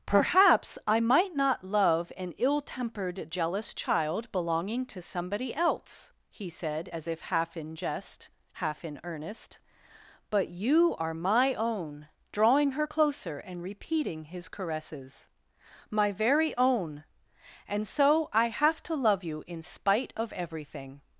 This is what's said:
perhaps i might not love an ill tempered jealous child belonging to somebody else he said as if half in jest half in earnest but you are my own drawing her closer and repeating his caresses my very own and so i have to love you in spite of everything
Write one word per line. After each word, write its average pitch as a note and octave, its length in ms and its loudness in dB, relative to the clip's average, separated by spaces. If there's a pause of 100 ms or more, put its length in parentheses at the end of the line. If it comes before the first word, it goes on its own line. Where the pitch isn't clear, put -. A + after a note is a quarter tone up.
perhaps D4+ 800 6
i A3 120 4
might D4+ 360 4
not C#4 280 0
love F#3 540 2
an F3+ 220 -6
ill C#4+ 200 4
tempered G3 720 -6
jealous F3+ 420 -2
child F#3 600 0
belonging F#3 560 0
to F#3 140 -10
somebody F#3+ 520 -4
else - 580 -2 (200)
he F#3+ 180 -8
said D#3+ 400 -4
as E3+ 220 -6
if E3 140 -4
half E3 360 -2
in D#3+ 180 -8
jest E3 540 -6 (240)
half D#3+ 320 -4
in D3 180 -8
earnest E3 560 -8 (720)
but G3 200 2
you C#4 500 2
are D#3+ 160 -2
my A3+ 400 2
own E3 540 -4 (220)
drawing C4 420 4
her D4 120 0
closer D4 560 0
and F3+ 220 -8
repeating G3 640 -4
his F3 240 -10
caresses D#3 800 -8 (600)
my G#3 220 2
very C4 460 2
own F#3+ 480 0 (600)
and G#3 220 -4
so D4 460 4
i A#3 160 4
have D4+ 340 0
to D#4+ 140 -2
love G#3 260 2
you D#3 240 -6
in E3+ 140 -6
spite - 560 -2
of A3 160 -4
everything D3 680 -8 (200)